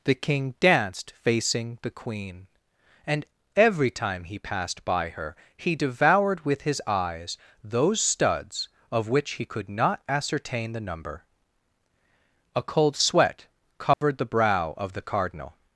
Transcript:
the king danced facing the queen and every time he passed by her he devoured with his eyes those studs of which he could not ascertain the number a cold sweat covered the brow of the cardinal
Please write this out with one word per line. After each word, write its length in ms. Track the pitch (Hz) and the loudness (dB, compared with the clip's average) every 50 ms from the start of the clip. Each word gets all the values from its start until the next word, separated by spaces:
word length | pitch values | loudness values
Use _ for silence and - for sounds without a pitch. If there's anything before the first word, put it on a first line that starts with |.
| _ | _
the 120 | - 131 | 2 0
king 400 | - - - 143 139 135 135 123 _ | 0 0 -2 -2 0 -2 -6 -2 _
danced 540 | - 180 175 135 107 95 98 - - - - | 4 4 6 4 2 -2 -8 -12 -16 -16 -20
facing 640 | _ _ 120 117 113 - - - 120 117 117 120 - - | _ _ 2 2 2 0 0 -2 -2 -4 -6 -12 -8 -10
the 80 | 120 | -10
queen 560 | - - - 123 110 104 98 95 90 90 95 _ _ _ _ _ _ _ _ _ _ _ _ | -10 -8 -10 -8 -8 -8 -8 -10 -12 -16 -20 _ _ _ _ _ _ _ _ _ _ _ _
and 180 | - 151 151 147 _ _ _ _ _ _ | -4 -4 -4 -4 _ _ _ _ _ _
every 360 | 196 214 233 196 156 139 120 | 6 6 6 6 4 0 0
time 320 | _ - 117 101 95 90 87 | _ -2 -4 -4 -4 -6 -8
he 160 | 82 104 98 | -12 -12 -12
passed 440 | - - 107 95 90 85 - - _ | -8 -6 -4 -4 -4 -6 -8 -8 _
by 260 | - 92 87 82 82 | 0 0 0 0 -4
her 260 | - - 80 76 - _ - _ _ | -6 -8 -10 -10 -10 _ -20 _ _
he 200 | - - 180 165 | -4 -2 -2 0
devoured 680 | 143 151 135 120 - 147 151 180 202 202 196 196 175 - | 0 -2 -2 2 4 6 6 6 6 4 0 -2 -2 -2
with 180 | 143 139 - | -2 -2 0
his 200 | - 113 107 - - | -2 -4 -4 -4 -2
eyes 500 | - 104 95 90 87 85 82 85 87 - _ - - _ _ - | -2 -2 -2 -2 -4 -6 -10 -10 -12 -14 _ -16 -20 _ _ -12
those 380 | 107 113 117 143 185 220 202 | -4 0 2 2 2 2 2
studs 680 | - - - - 156 107 85 73 - - - - - - _ _ _ _ | 0 0 2 2 2 2 2 0 -4 -8 -10 -10 -10 -10 _ _ _ _
of 200 | 123 113 107 110 | -2 -2 0 2
which 240 | 123 147 143 - - | 0 0 0 -2 -8
he 120 | - 120 | -8 -8
could 240 | _ - 113 98 - | _ -6 -8 -8 -6
not 320 | 101 104 131 175 202 - _ - | -2 0 0 0 0 -2 _ -2
ascertain 640 | 139 143 - - 160 143 _ - - 117 113 113 | -2 -2 -2 -2 -4 -4 _ -4 -6 -6 -6 -6
the 100 | 113 117 | -8 -8
number 440 | 107 95 85 82 76 76 76 - _ _ _ _ _ _ _ _ _ _ _ _ _ _ _ _ _ _ _ _ _ _ _ _ _ _ _ | -6 -6 -8 -8 -10 -12 -14 -14 _ _ _ _ _ _ _ _ _ _ _ _ _ _ _ _ _ _ _ _ _ _ _ _ _ _ _
a 80 | 127 - | -6 -4
cold 340 | - - 160 151 147 139 | 0 2 4 4 4 2
sweat 480 | - - - - 170 - - - - - _ _ _ _ _ _ | 2 -2 2 4 4 4 4 2 -8 -20 _ _ _ _ _ _
covered 400 | _ - - 139 _ 147 147 139 | _ 2 2 2 _ 2 -2 0
the 80 | - 131 | 0 -4
brow 480 | 117 - 113 113 107 98 90 82 80 - | 0 2 2 4 4 4 2 0 -2 -4
of 180 | - 101 92 92 | -6 -8 -8 -8
the 100 | 101 - | -10 -8
cardinal 540 | - - 101 90 90 - 80 67 71 _ _ _ _ _ | -4 -2 -2 -2 -2 -6 -10 -14 -14 _ _ _ _ _